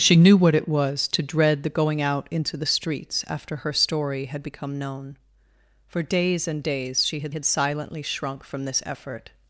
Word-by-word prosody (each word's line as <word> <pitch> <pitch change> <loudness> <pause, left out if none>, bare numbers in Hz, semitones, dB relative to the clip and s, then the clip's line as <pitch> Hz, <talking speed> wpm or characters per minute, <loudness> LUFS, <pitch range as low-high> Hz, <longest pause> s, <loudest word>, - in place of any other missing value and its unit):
She 180 - +8
knew 180 +4 +11
what 175 -5 +6
it 155 - +1
was 140 -3 0
to - - +1
dread 155 0 +2
the 155 - -3
going 155 -1 0
out 140 -1 -1
into 160 -1 -3
the 155 - -6
streets 155 0 -1
after 150 +1 -7
her 150 +1 -5
story 140 -3 +1
had 145 +2 -9
become 140 -1 -9
known. 135 0 -9 0.7
For 175 - -4
days 175 +1 0
and 150 -3 -5
days 130 -4 0
she 155 - -2
had 150 +1 -8
had 150 -2 -6
silently 150 +2 0
shrunk 135 -2 -5
from 135 -1 -8
this 135 -1 -1
effort. - - -11
150 Hz, 195 wpm, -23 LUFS, 140-160 Hz, 0.7 s, knew